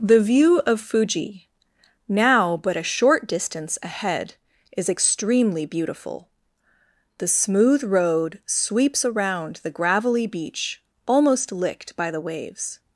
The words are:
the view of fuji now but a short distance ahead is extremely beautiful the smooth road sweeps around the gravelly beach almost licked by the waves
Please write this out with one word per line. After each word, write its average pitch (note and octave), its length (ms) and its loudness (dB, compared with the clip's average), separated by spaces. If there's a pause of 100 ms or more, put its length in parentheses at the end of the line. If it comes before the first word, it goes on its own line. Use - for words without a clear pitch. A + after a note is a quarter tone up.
the A3 160 6
view C#4+ 460 4
of A3 160 0
fuji G#3 640 -2 (600)
now G#3 480 2
but F3 180 -2
a E3 60 -4
short B3 460 2
distance E3 560 -6
ahead F3 500 -6 (420)
is F#3 140 -2
extremely G3+ 800 0
beautiful - 600 -6 (920)
the F3+ 80 -4
smooth A#3 560 2
road E3+ 640 0
sweeps C4+ 580 0
around F#3+ 520 -4
the - 120 -10
gravelly A3 560 0
beach - 560 -8 (260)
almost C4 440 2
licked - 440 -6
by E3+ 140 -4
the D#3+ 120 -6
waves D#3+ 580 -10 (160)